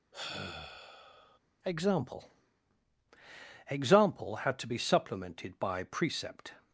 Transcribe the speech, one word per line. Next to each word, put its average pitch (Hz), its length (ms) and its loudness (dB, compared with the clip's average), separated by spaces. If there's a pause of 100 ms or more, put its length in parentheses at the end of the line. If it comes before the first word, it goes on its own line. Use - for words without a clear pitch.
(1600)
Example 175 600 -2 (1500)
example 139 680 6
had 135 200 0
to 120 100 -10
be 117 120 -4
supplemented 95 840 0
by 92 240 -2
precept. - 720 -6 (200)